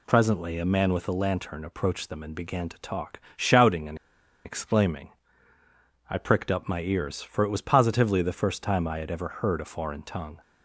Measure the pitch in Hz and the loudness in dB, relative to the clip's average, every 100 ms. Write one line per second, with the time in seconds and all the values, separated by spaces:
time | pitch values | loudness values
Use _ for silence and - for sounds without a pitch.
0 | - 117 110 95 85 82 87 95 95 90 | 4 4 4 0 -2 -2 0 2 2 0
1 | - 92 98 92 - 76 78 - 95 87 | -2 -2 0 -2 -4 -10 -12 -2 -2 -2
2 | - 78 78 80 82 90 85 - - 95 | -8 -10 -10 -10 -6 -6 -6 -10 -8 -8
3 | 78 - - - - 123 120 85 76 78 | -8 -14 -20 -8 6 8 8 4 -6 -12
4 | _ _ _ _ - - - 110 98 71 | _ _ _ _ -14 -12 0 2 2 0
5 | - _ _ _ _ _ _ _ _ _ | -12 _ _ _ _ _ _ _ _ _
6 | _ 95 - 107 - 92 - 85 87 95 | _ -8 2 2 2 -4 -2 -4 0 -2
7 | 73 - - - 104 104 - 139 117 113 | -2 -8 -8 -2 0 -2 2 4 4 2
8 | 113 95 87 - 101 - - 95 82 80 | 2 2 0 0 -4 -2 -2 0 0 -4
9 | 78 82 87 - 107 80 76 - 78 73 | -6 -6 -6 -4 -2 -2 -6 -8 -6 -8
10 | - 92 78 78 _ _ | -10 -10 -10 -14 _ _